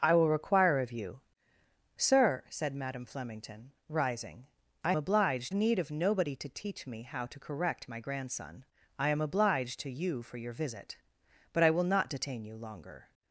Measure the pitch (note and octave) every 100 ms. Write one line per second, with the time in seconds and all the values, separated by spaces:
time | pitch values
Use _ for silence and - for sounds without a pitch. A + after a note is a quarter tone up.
0 | D#3 E3+ D#3+ D3+ - F#3+ F#3 C#3 A#2+ A#2
1 | F#2+ B2+ _ _ _ _ _ _ _ -
2 | - C4+ A3 C3 - - D3+ C3+ C3 B2+
3 | B2 C#3 A#2+ A2 - G#2+ C3 _ - D#3
4 | C3 A#2 G#2 E2 B2+ _ _ _ E3 E3
5 | D3 G#3+ F3+ C3 B2 G3 A3 G#3+ C#3+ D3+
6 | F3+ G3 D3+ C3+ C3 - G#3 - - A2+
7 | B2+ C3+ A#2+ C#3 - C#3+ F3 B2+ - A#2
8 | B2+ C#3 C3 - D#2 E2+ - _ _ -
9 | C#3+ D3+ D3+ F3+ G#3 C#3+ B2 - C#3+ B2+
10 | F3+ C3 A#2 B2 A#2+ A#2+ D3+ A2 - -
11 | _ _ _ _ _ E3 E3 D#3+ F3+ G3
12 | - C3+ D3 B2 G#2+ A2 A2 G2+ F2+ C#2+
13 | - _ _